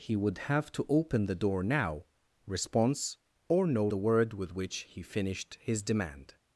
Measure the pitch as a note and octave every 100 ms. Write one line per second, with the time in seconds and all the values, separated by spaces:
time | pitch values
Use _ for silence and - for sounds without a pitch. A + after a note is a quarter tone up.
0 | - G#2+ G2+ F#2 - C#3+ D3+ - - D3
1 | D#3+ A#2+ G2 F#2 G2+ F#2+ G2 D3 F#2+ D2+
2 | - _ _ _ - F#2 - A2+ A#2 C#3+
3 | - - _ _ _ F3 F#3 A#2+ G#2 G2
4 | G#2 A2+ A#2 G2+ F2+ F2+ F#2+ - - -
5 | F2 A2 G2 F#2+ - - - A2 G#2 A2
6 | E2+ C#2 C#2 _ _